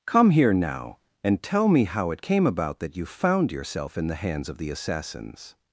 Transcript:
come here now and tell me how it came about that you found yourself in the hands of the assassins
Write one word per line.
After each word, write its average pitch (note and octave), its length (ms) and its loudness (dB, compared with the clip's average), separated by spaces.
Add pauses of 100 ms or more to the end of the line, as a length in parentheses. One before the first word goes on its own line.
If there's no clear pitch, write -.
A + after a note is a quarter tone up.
come A#3 240 6
here C#3+ 220 6
now C2 440 -2 (260)
and G2+ 200 2
tell G#3 240 0
me D#3 160 6
how F#2+ 260 -2
it D#2+ 140 -6
came F#3+ 260 0
about E2 320 -2
that D#2+ 180 -8
you E2+ 80 -6
found F3+ 460 -2
yourself C#2+ 480 -8
in E2 80 -2
the D#2+ 160 -4
hands D2+ 260 -4
of C#2+ 100 -12
the D#2 120 -6
assassins C#2 880 -10 (160)